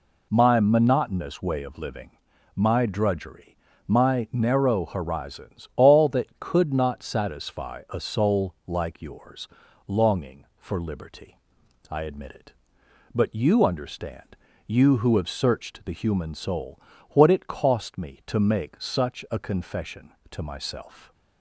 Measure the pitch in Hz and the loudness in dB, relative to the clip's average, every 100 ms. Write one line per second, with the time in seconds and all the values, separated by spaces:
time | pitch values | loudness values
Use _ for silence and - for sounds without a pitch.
0 | _ _ _ 110 123 120 104 113 117 139 | _ _ _ 4 6 6 4 4 4 2
1 | 131 92 71 - 90 76 69 71 73 64 | 0 -4 -6 -6 -4 -4 -6 -10 -10 -10
2 | 65 _ _ _ _ - 107 117 120 95 | -18 _ _ _ _ -2 0 2 0 0
3 | 104 87 65 - - _ _ _ - 113 | -2 -2 -10 -20 -20 _ _ _ 0 2
4 | 131 127 110 123 113 135 135 107 82 98 | 4 0 -4 -2 0 2 2 0 -2 -6
5 | 80 80 69 - 64 - - - 135 147 | -4 -6 -8 -16 -20 -20 -10 6 8 8
6 | 151 127 - _ - 175 165 135 127 - | 4 0 -4 _ -2 0 2 0 0 -2
7 | - 113 104 73 - - 64 62 - 87 | -6 -4 -4 -6 -12 -10 -10 -12 -12 -10
8 | - - 104 101 95 _ - 87 85 - | -6 0 2 2 -2 _ -6 -4 -4 -6
9 | 73 73 - - - - _ _ - 101 | -14 -14 -20 -20 -20 -20 _ _ -6 2
10 | 110 95 67 69 _ _ - 95 82 73 | 2 2 -4 -16 _ _ -8 -6 -6 -10
11 | - - - _ _ _ _ _ _ 78 | -14 -20 -20 _ _ _ _ _ _ -8
12 | 78 73 65 - - _ _ _ _ _ | -8 -10 -14 -18 -20 _ _ _ _ _
13 | _ 113 113 107 131 233 131 80 71 - | _ -2 -2 0 2 4 2 0 -10 -12
14 | 76 64 _ - _ _ - 113 139 131 | -12 -12 _ -20 _ _ -2 4 4 4
15 | 120 110 87 - 127 113 - - - 85 | 2 2 0 -2 0 0 -6 -14 -12 -4
16 | 107 98 80 76 - 85 65 - _ - | -2 -2 -2 -8 -6 -6 -6 -16 _ -20
17 | _ 139 156 185 - - 139 117 - - | _ 6 6 6 -2 -2 0 0 -2 -10
18 | 78 67 - 110 104 107 76 - - - | -10 -12 -4 0 2 0 -4 -12 -8 -4
19 | 123 - - 110 - 95 - 95 85 - | -4 -6 -8 -8 -4 -6 -4 -8 -8 -14
20 | - _ _ - 78 69 - - - - | -20 _ _ -10 -8 -8 -10 -12 -16 -20
21 | - _ _ _ | -20 _ _ _